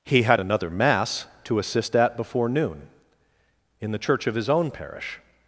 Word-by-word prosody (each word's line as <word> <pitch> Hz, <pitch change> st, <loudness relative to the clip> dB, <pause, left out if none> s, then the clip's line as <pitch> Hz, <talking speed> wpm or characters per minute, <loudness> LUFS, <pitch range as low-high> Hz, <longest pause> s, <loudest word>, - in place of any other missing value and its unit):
He 130 Hz, -5 st, +5 dB
had 115 Hz, -2 st, +5 dB
another 95 Hz, -2 st, -1 dB
Mass 85 Hz, -, +2 dB, 0.2 s
to -, -, 0 dB
assist 115 Hz, 0 st, -2 dB
at 120 Hz, 0 st, +4 dB
before 115 Hz, +1 st, -2 dB
noon, 125 Hz, -, -2 dB, 0.9 s
in 105 Hz, -, -6 dB
the 105 Hz, -, -4 dB
church -, -, 0 dB
of -, -, 0 dB
his 115 Hz, +2 st, -3 dB
own 155 Hz, 0 st, +2 dB
parish. -, -, -10 dB
115 Hz, 175 wpm, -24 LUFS, 105-125 Hz, 0.9 s, He